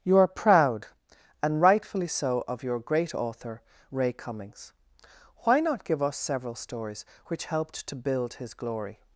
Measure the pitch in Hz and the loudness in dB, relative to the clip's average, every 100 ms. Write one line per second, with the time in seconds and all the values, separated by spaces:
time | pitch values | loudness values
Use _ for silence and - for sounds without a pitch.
0 | 185 190 185 - 214 180 143 110 - _ | 6 6 4 2 6 6 6 0 -10 _
1 | _ _ _ _ 151 151 180 208 - 202 | _ _ _ _ -2 6 6 6 0 -4
2 | 175 - 135 123 - 120 127 120 - 156 | -4 -2 -2 -2 -2 -6 -4 -4 0 0
3 | 170 - 117 110 117 113 _ _ _ 131 | 0 -4 -4 -6 -12 -12 _ _ _ -2
4 | 127 120 - 110 101 - - _ _ _ | -2 -2 -10 -10 -12 -16 -20 _ _ _
5 | - - - _ - 269 320 254 - 147 | -20 -20 -20 _ 2 2 2 -4 -2 0
6 | 143 - - 135 123 117 - 120 110 107 | 0 -2 -6 -4 -6 -10 -10 -8 -8 -10
7 | - - - 165 - 160 156 - - 135 | -16 -20 -10 -8 -4 -4 -4 -10 -12 -6
8 | 135 131 120 - 120 - 117 113 104 110 | -2 -2 -4 -8 -14 -8 -6 -6 -8 -12
9 | _ | _